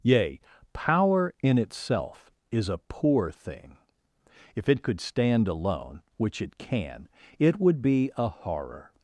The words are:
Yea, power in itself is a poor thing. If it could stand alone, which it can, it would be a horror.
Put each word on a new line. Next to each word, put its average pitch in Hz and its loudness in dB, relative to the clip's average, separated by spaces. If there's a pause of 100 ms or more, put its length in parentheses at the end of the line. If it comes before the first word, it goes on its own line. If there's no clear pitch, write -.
Yea, 104 2 (340)
power 185 2 (100)
in 131 4
itself - -4 (200)
is 110 -2
a 90 -4
poor 127 -2
thing. - -14 (760)
If - -4
it 135 2
could 95 -2
stand 120 2
alone, 80 -4 (160)
which 107 -2
it 82 -8
can, 69 -6 (320)
it 160 2
would 170 2
be 135 0
a 117 0
horror. 73 -10 (120)